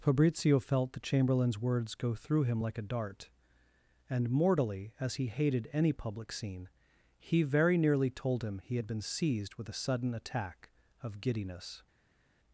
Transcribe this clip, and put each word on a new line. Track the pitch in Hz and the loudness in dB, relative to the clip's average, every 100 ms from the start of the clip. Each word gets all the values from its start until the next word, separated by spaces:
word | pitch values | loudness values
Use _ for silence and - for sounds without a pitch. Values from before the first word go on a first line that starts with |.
Fabrizio | - 135 160 - 151 139 | 4 6 4 4 4 4
felt | - 135 131 | 4 0 0
the | - | -6
chamberlain's | - 139 131 131 123 107 | 0 4 4 4 2 2
words | 123 123 113 | 0 0 -2
go | - 123 | -4 -4
through | 110 - 156 | -4 0 0
him | 123 113 | 2 0
like | 110 110 | -2 -4
a | 101 | -6
dart, | 123 104 98 - _ _ _ _ _ _ _ _ | -6 -6 -10 -20 _ _ _ _ _ _ _ _
and | 127 117 | -2 0
mortally | 131 175 170 113 95 104 - | 2 4 4 2 -2 -10 -6
as | 131 - | -6 -4
he | 127 | -6
hated | 113 147 127 113 | 0 0 0 -2
any | 151 160 | 0 0
public | 143 113 104 110 | 0 -6 -10 -12
scene, | - 104 92 95 _ _ _ _ _ | -10 -10 -10 -14 _ _ _ _ _
he | - 165 | 0 0
very | 151 147 165 175 | 2 4 4 4
nearly | 156 143 135 | 4 4 0
told | - 131 123 | -2 -2 -2
him | 110 98 | -2 -8
he | - | -4
had | 123 | -4
been | 107 110 | -4 -6
seized | - - 165 113 98 | -6 -2 0 0 -4
with | - 101 | -10 -10
a | - | -8
sudden | - 127 123 | -4 -2 -2
attack | 117 - 120 95 - - _ _ _ | -4 -6 -6 -6 -10 -20 _ _ _
of | 117 104 | -12 -6
giddiness. | 131 113 95 90 - - _ _ _ _ _ _ _ | -4 -4 -6 -10 -14 -16 _ _ _ _ _ _ _